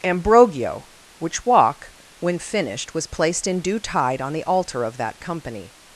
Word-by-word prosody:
Ambrogio; 185 - +4 0.3
which 165 0 -5
walk, 245 -1 +4 0.3
when 175 0 -2
finished, 205 +4 -4
was 160 -1 -4
placed 165 +2 -1
in 185 -1 -2
due 190 +5 -2
tide 130 - -1
on 135 +2 -6
the 160 - -5
altar 180 -8 -1
of 115 +2 -6
that 115 -4 -6
Company. 130 - -11
170 Hz, 160 wpm, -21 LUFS, 130-185 Hz, 0.3 s, Ambrogio